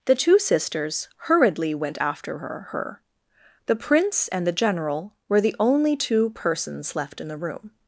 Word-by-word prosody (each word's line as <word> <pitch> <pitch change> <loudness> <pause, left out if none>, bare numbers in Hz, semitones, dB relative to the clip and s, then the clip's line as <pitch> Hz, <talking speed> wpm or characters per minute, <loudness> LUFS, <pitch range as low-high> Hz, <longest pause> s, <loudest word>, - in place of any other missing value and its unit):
The 260 - +6
two 340 +10 +6
sisters 155 - -1 0.2
hurriedly 185 - +4
went 150 0 -5
after 145 0 -3
her - - -10
her. - - -7 0.6
The - - +2
prince 310 - +2
and 180 -2 -3
the 175 - +2
general 170 -2 -1
were 205 0 +4
the 220 +1 +1
only 290 +7 +3
two 225 -4 +2
persons 120 - -4
left 145 -1 -6
in - - -9
the 155 0 -8
room. 170 +6 -8
190 Hz, 170 wpm, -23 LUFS, 155-260 Hz, 0.6 s, The